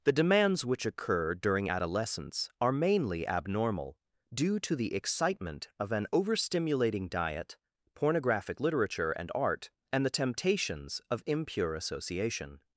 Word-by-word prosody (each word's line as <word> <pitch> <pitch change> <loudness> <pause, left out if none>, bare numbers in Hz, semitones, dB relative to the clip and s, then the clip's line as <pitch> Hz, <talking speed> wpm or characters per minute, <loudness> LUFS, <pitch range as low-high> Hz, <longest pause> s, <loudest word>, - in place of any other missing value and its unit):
The - - +6
demands 185 +1 +5
which 125 +1 -1
occur 85 0 0
during 95 +1 +1
adolescence 90 +4 -1
are 120 +1 +5
mainly 140 - +2
abnormal, 100 -4 -2 0.4
due 180 - +1
to 165 -3 -1
the 110 -4 -2
excitement 100 - 0
of 105 +2 -4
an 105 -2 0
overstimulating 150 - +2
diet, 85 -4 -3 0.4
pornographic 140 - +1
literature - - +1
and - - -4
art, - - -1 0.2
and 135 0 +2
the 130 - +1
temptations 130 - 0
of 120 -2 -2
impure 150 - -1
association. 80 -3 -3
115 Hz, 125 wpm, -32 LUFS, -, 0.4 s, The